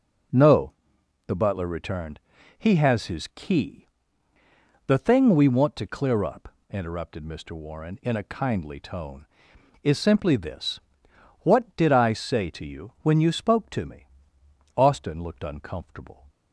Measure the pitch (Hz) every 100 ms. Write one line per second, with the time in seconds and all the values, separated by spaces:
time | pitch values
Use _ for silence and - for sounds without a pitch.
0 | _ _ _ 127 151 107 67 _ _ _
1 | _ _ - 92 104 95 87 82 - 92
2 | 80 73 _ _ _ _ 220 175 147 120
3 | - 82 - - - 180 82 - _ _
4 | _ _ _ _ _ _ _ _ - 135
5 | - 254 262 156 143 123 147 - 101 -
6 | 135 110 85 - - _ _ 101 82 85
7 | 82 85 78 78 - 85 76 78 80 98
8 | 123 110 98 - 135 104 76 71 - 92
9 | 76 69 73 _ _ _ _ _ 143 143
10 | 208 208 190 127 78 - - - _ _
11 | _ _ _ _ 156 233 - - 160 131
12 | 117 110 - 120 90 - 71 69 87 _
13 | 156 156 165 - - 226 - - 78 -
14 | _ _ _ _ _ _ _ - 139 139
15 | 98 80 85 - 78 73 - 90 - -
16 | 65 - 69 _ _